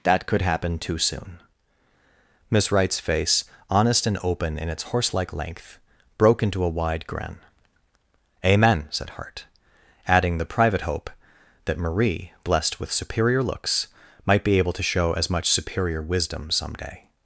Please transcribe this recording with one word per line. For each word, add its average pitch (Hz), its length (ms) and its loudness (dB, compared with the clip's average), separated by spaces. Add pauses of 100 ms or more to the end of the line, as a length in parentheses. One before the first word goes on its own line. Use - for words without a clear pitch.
"That 92 220 4
could 101 160 0
happen 85 380 0
too 85 180 -4
soon!" 85 420 -6 (1080)
Miss 107 220 2
Wright's 98 280 2
face, 82 440 0 (260)
honest 110 380 2
and 101 160 0
open 85 340 -2
in 80 100 -4
its 80 220 -8
horse - 240 -2
like 92 180 -2
length, 82 460 -10 (400)
broke 110 240 6
into 95 220 0
a 87 100 0
wide 82 320 -2
grin. - 340 -10 (1040)
"Amen," 98 460 6
said - 220 -8
Hart, - 340 -14 (640)
adding 90 320 4
the 82 140 -6
private 110 280 2
hope - 300 -6 (540)
that 78 120 -2
Marie, 87 540 -2 (120)
blessed 85 360 0
with - 120 -8
superior 123 520 0
looks, - 460 -4 (360)
might 101 180 4
be 101 140 4
able 90 160 2
to 98 100 -6
show 85 300 0
as 82 160 -2
much 85 220 -2
superior 82 500 -2
wisdom 78 480 -4
some - 240 -4
day. - 340 -14 (180)